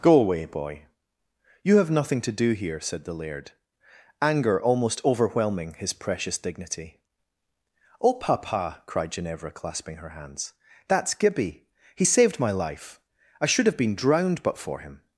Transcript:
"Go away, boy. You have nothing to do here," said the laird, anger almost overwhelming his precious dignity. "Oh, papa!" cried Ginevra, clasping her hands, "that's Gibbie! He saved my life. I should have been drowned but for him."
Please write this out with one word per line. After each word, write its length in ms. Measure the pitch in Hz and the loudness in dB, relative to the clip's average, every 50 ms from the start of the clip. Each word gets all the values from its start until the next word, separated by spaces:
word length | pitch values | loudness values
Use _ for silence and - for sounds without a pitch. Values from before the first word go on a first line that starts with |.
"Go 140 | - 170 165 | 8 8 8
away, 300 | 143 113 95 90 82 82 | 8 8 4 0 -2 -4
boy. 400 | 76 - - 73 73 76 73 76 _ _ _ _ _ _ _ _ _ _ _ _ _ _ _ _ | -6 -6 -6 -6 -6 -10 -14 -18 _ _ _ _ _ _ _ _ _ _ _ _ _ _ _ _
You 140 | 180 202 | 4 4
have 140 | 208 190 156 | 4 4 4
nothing 300 | 160 151 143 - 139 123 | 2 0 2 0 -2 -2
to 100 | - 123 | -2 -4
do 220 | 107 101 117 117 113 | -2 0 2 2 2
here," 260 | 95 101 85 80 78 | 0 -2 -4 -4 -6
said 260 | - - - 82 - | -6 -8 -8 -8 -8
the 80 | - 85 | -8 -8
laird, 380 | 80 80 78 73 71 71 - _ _ _ _ _ _ _ - - - - _ _ _ | -8 -8 -8 -8 -10 -12 -14 _ _ _ _ _ _ _ -20 -20 -20 -20 _ _ _
anger 400 | 143 151 156 147 131 113 98 92 | 0 2 2 2 2 2 2 4
almost 460 | - 120 123 123 120 113 - - - | 4 2 2 2 2 -2 -2 0 0
overwhelming 720 | 139 127 110 120 101 - 120 110 107 101 90 80 82 82 | 0 2 4 2 2 2 0 -2 0 -2 -4 -6 -8 -10
his 180 | - 101 90 - | -8 -8 -8 -8
precious 460 | _ - 104 92 - - 92 - - | _ -6 -6 -4 -4 -4 -6 -8 -6
dignity. 600 | - 90 82 - 87 - - - 80 82 _ _ _ _ _ _ _ _ _ _ _ _ _ _ _ _ _ _ _ _ _ _ | -6 -8 -8 -8 -10 -10 -10 -10 -12 -16 _ _ _ _ _ _ _ _ _ _ _ _ _ _ _ _ _ _ _ _ _ _
"Oh, 140 | - 240 254 | 2 2 2
papa!" 680 | 254 - - 139 - - - 113 101 90 80 80 - _ | 2 0 0 0 0 0 -4 -2 -2 -2 -4 -8 -10 _
cried 240 | - - 90 82 82 | -4 -4 -4 -2 -2
Ginevra, 400 | - 95 87 82 82 80 82 78 | -6 -6 -6 -6 -8 -8 -10 -12
clasping 460 | - - - 85 82 - - 80 82 | -12 -10 -10 -8 -8 -8 -10 -10 -14
her 120 | 82 82 78 | -12 -14 -14
hands, 440 | 78 76 73 69 71 - - - _ _ _ _ - - _ | -14 -14 -14 -14 -12 -12 -12 -12 _ _ _ _ -20 -20 _
"that's 260 | - 190 180 - - - | 0 0 0 0 -4 -4
Gibbie! 540 | _ 208 208 196 - 110 85 76 - _ _ _ _ _ _ _ | _ 0 2 2 2 -4 -4 -6 -12 _ _ _ _ _ _ _
He 100 | - | 0
saved 360 | 190 - - 247 240 214 - - | 0 2 6 6 4 4 4 0
my 140 | 123 107 | 0 0
life. 480 | 98 92 85 78 71 - - - - _ _ _ _ _ _ _ _ _ | 0 -2 -2 -4 -6 -10 -16 -20 -20 _ _ _ _ _ _ _ _ _
I 60 | 151 | -2
should 200 | 147 - - 233 | 0 2 2 2
have 100 | 220 - | 2 2
been 200 | - 127 110 101 | 2 0 0 0
drowned 440 | 95 123 135 151 165 185 185 175 - | 0 2 2 4 4 2 0 -2 -2
but 160 | - - - | -2 -4 -4
for 220 | - - - 69 - | -4 -10 -10 -10 -10
him." 220 | - 73 69 69 _ _ _ | -10 -16 -18 -18 _ _ _